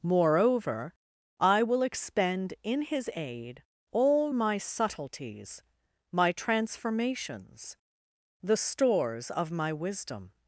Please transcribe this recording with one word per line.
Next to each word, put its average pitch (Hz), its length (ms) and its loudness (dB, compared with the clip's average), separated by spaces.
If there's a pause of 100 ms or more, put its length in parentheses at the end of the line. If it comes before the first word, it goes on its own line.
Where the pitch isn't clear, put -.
Moreover 170 880 2 (460)
I 202 240 6
will 247 200 2
expend 185 680 -2 (100)
in 262 200 -2
his 285 320 -4
aid 123 480 -8 (280)
all 285 420 4
my 220 260 0
subtleties, 135 1040 -6 (480)
my 175 200 4
transformations, 220 1500 -4 (640)
the 208 160 2
stores 147 760 2
of 160 200 -2
my 160 220 -2
wisdom. 151 580 -8 (160)